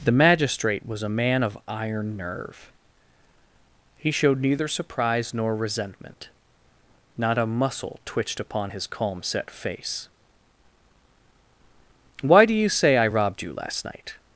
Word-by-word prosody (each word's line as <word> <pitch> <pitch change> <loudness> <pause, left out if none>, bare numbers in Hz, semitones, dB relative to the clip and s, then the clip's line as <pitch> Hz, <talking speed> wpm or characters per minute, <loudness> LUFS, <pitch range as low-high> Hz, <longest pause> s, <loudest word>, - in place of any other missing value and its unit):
The - - +3
magistrate 135 - +4
was 110 -2 -7
a 105 - -4
man 125 +4 +1
of 110 -1 -3
iron 110 0 -5
nerve. 90 -1 -10 1.3
He 155 0 0
showed 145 -3 +3
neither 140 +3 +1
surprise 120 -8 -2
nor 110 -1 -2
resentment. 110 -3 -7 0.9
Not 115 0 0
a 115 - +2
muscle 120 +3 -3
twitched - - -4
upon 100 -2 -5
his 95 -2 -7
calm, 100 -6 -5
set - - -3
face. - - -7 2.1
"Why 175 +10 +10
do 225 - 0
you 215 -1 +2
say 140 -8 +5
I 115 -2 +5
robbed 105 -3 0
you - - -9
last - - -6
night?" - - -12
115 Hz, 135 wpm, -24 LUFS, 110-135 Hz, 2.1 s, Why